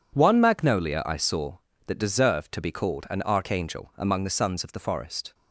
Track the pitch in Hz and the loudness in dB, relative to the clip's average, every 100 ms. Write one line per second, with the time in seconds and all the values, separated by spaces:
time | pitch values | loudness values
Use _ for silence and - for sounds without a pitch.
0 | _ 135 165 240 233 220 151 101 82 76 | _ 4 6 6 4 4 2 2 0 -2
1 | - 78 - 85 71 - _ _ - 98 | -2 -2 -2 -2 -4 -10 _ _ -8 -4
2 | 104 120 131 78 - - 85 - 101 71 | -2 2 2 2 -4 -6 -6 -4 -4 -4
3 | - 95 98 101 - 92 82 - - - | -6 -6 0 -2 0 -4 -4 -8 -14 -4
4 | 98 95 95 - 101 90 - 98 - 80 | 0 0 -2 -2 -2 -2 -8 -8 -6 -6
5 | - - - _ _ | -6 -12 -12 _ _